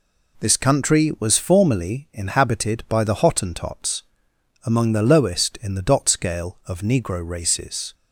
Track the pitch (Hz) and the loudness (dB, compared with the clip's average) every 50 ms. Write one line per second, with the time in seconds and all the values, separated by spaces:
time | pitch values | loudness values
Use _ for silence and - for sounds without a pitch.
0 | _ _ _ _ _ _ _ - - - - - - 131 147 143 120 - 156 156 | _ _ _ _ _ _ _ -6 0 0 0 2 2 0 2 2 2 2 2 2
1 | 156 151 - - 107 110 - - - - 175 196 202 156 113 90 85 87 113 135 | 2 0 -4 -4 -2 0 0 0 2 4 4 6 6 4 2 0 -2 -6 -6 -8
2 | 147 _ _ 123 95 95 - 135 139 110 117 - - 104 110 117 - _ 110 110 | -10 _ _ -8 -8 0 2 2 2 2 0 -2 -2 -4 -4 -6 -4 _ 0 0
3 | 110 107 101 - - 165 - - - 90 87 - - - - _ - - - - | 2 0 0 2 2 2 2 2 -4 -4 -8 -8 -10 -10 -12 _ -8 -8 -8 -8
4 | _ _ _ _ _ _ _ _ _ _ _ _ - 113 113 117 117 113 110 107 | _ _ _ _ _ _ _ _ _ _ _ _ -2 0 0 2 2 2 0 2
5 | 107 120 160 160 123 92 87 - - - - - - 101 95 95 90 - 139 131 | 4 6 6 4 4 2 -2 -4 -4 -4 -6 -8 -8 -6 -6 -4 2 2 2 2
6 | - - - - - 92 85 87 85 90 - _ _ - 92 85 98 104 127 131 | 2 -2 -2 -2 -2 -4 -4 -4 -6 -8 -10 _ _ -10 -8 -4 -2 0 0 0
7 | 110 - 95 87 85 85 87 87 85 - - - - - - - - - _ _ | 0 -4 -6 -6 -6 -8 -8 -6 -2 -4 -4 -4 -6 -10 -10 -10 -10 -12 _ _
8 | _ _ | _ _